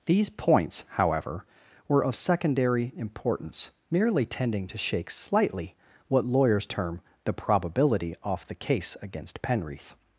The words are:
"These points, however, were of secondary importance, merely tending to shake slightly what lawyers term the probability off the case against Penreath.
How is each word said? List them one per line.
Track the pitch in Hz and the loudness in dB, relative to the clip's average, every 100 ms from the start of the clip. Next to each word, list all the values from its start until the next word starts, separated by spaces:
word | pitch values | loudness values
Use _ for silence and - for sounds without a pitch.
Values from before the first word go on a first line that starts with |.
"These | - 190 208 | 2 2 2
points, | - - 120 80 - - | -2 4 4 4 -8 -6
however, | - 90 78 - 82 - _ _ - - | 0 2 0 -4 -10 -12 _ _ -20 0
were | 143 | 2
of | 135 | 2
secondary | 117 - 175 156 131 123 120 123 | -2 0 2 2 2 2 0 -2
importance, | 180 107 - 127 98 - - - _ _ | -6 -8 -4 -2 -2 -6 -10 -10 _ _
merely | 170 233 185 | 0 2 2
tending | 117 - 123 107 92 | 0 -2 -2 -2 -4
to | 107 | -6
shake | - 95 - | -4 -4 -4
slightly | - - 220 214 95 85 _ _ _ _ | -10 0 0 2 -2 -8 _ _ _ _
what | 135 113 | 0 2
lawyers | 127 131 104 - | 4 4 4 0
term | - 87 85 _ _ | -4 -4 -4 _ _
the | - | -4
probability | 95 - 104 90 98 147 104 85 82 | -4 2 2 2 2 2 2 -2 -6
off | 101 92 - | -4 -4 -6
the | 87 | -12
case | - 120 - - | -2 -2 -2 -10
against | 95 92 80 - | -10 -10 -10 -8
Penreath. | - 120 76 71 - - _ | -2 -2 -2 -10 -16 -20 _